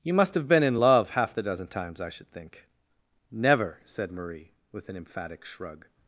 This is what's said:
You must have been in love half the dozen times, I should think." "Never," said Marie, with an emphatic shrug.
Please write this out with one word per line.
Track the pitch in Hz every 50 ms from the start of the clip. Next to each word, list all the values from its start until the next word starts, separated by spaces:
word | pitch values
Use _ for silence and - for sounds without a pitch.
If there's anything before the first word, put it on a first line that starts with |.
| _
You | 160 180
must | 190 196 190 -
have | 175 147
been | 131 170 160 147
in | 135 120 113
love | 120 131 131 120 101 -
half | - 127 117 - -
the | 117
dozen | 101 101 95 90 90
times, | 85 - 95 90 85 82 82
I | 90 85
should | - - - _
think." | - 87 82 80 - - _ _ _ _ _ _ _ _ _ _ _ _ _ _
"Never," | 113 113 117 135 143 120 107 85 78 - _
said | - - - 104 87
Marie, | 90 90 87 85 82 78 78 78 _ _ _ _
with | - 104 - -
an | 101
emphatic | 92 82 - - 95 85 82 85 - -
shrug. | - - - 92 82 78 78 80 _ _ _ _